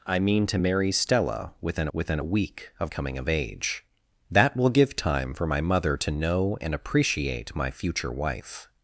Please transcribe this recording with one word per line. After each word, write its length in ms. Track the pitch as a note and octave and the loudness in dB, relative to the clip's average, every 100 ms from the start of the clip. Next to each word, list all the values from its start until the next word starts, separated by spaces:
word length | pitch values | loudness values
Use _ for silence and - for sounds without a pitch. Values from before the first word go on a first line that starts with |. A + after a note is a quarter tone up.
"I 140 | - F#2 | 0 2
mean 280 | G2 G#2+ G2+ | 4 2 2
to 100 | G2 | 2
marry 360 | F#2 F#2+ F#2+ | 2 2 0
Stella 600 | - - B2 F#2+ D2+ F#2 - | 0 2 2 2 -4 -10 -6
within 260 | E2+ E2 D#2 | -6 -2 -4
within 260 | E2+ D#2+ D#2 | -4 -2 -2
a 60 | |
week 460 | D2 G#2 F#2 - - _ | 0 -2 -2 -8 -20 _
of 140 | E2 | -6
coming 320 | - C#2 C2 | -4 -6 -4
of 100 | C2 | -2
age. 560 | D#2+ A#1 G1+ - - _ _ _ _ _ | -2 -2 -6 -8 -8 _ _ _ _ _
That 260 | G2+ B2 B2+ | 4 4 4
will 140 | B2+ | 4
give 260 | B2+ C#3 - | 6 4 2
time 380 | F2 C#2 C2 | 0 0 -2
for 120 | - E2 | -2 0
my 140 | C#2+ | 0
mother 360 | D#2+ F#2 D#2+ C#2 | 2 2 2 0
to 120 | - | -2
know 460 | D2 D#2+ F2+ F#2+ G#2+ | 0 0 2 0 -2
and 140 | - | -4
appreciate 840 | D3 - D3 C#3+ - C#2 A#1+ - - | -6 0 0 2 0 -2 -4 -6 -4
my 140 | C2 | -4
future 420 | - F2+ D#2+ B1+ | -2 -4 -2 -6
wife. 580 | B1+ D2 B1 - - - _ | -4 -4 -4 -10 -16 -18 _